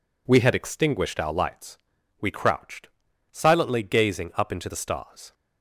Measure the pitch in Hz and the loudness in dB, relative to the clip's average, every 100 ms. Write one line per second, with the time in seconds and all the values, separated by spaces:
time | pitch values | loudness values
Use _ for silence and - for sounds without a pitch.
0 | _ _ - 127 120 98 - - 156 107 | _ _ 4 6 6 0 -6 -2 -2 0
1 | 82 - 78 82 80 - - - _ _ | -4 -4 -4 -2 -4 -6 -20 -20 _ _
2 | _ _ 104 - 117 82 _ - _ _ | _ _ -8 0 0 0 _ -20 _ _
3 | _ _ _ - 156 170 127 120 101 117 | _ _ _ 0 2 4 2 -4 0 2
4 | 110 90 85 - 104 90 - - - 76 | 2 -2 -6 -4 -4 -4 -8 -10 -6 -6
5 | - - - _ _ _ | -8 -20 -20 _ _ _